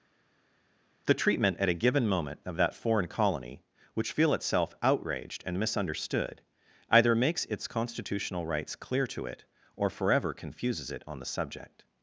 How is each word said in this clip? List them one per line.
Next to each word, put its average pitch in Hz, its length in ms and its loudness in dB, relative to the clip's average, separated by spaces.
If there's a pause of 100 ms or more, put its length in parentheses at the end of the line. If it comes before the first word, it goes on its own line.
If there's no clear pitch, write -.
(1040)
The 143 80 4
treatment 139 460 2
at 95 100 2
a 87 40 2
given 120 340 2
moment 80 380 0
of 82 120 -6
that 87 160 2
foreign 107 340 0
colony 73 540 -2 (320)
which - 180 -2
feel 151 220 2
itself 90 480 0
outraged 110 640 -2
and 90 120 -2
misunderstood, 98 840 -4 (480)
either 117 260 8
makes 131 300 0
its - 220 -6
constitutional 101 800 -4
rights 80 300 -2
clear 131 300 -2
to - 180 -6
it, - 200 -8 (320)
or 101 120 2
forever 98 460 2
confuses 80 560 -6
it 69 160 -6
on 71 140 -8
the 65 60 -10
subject. - 580 -6 (180)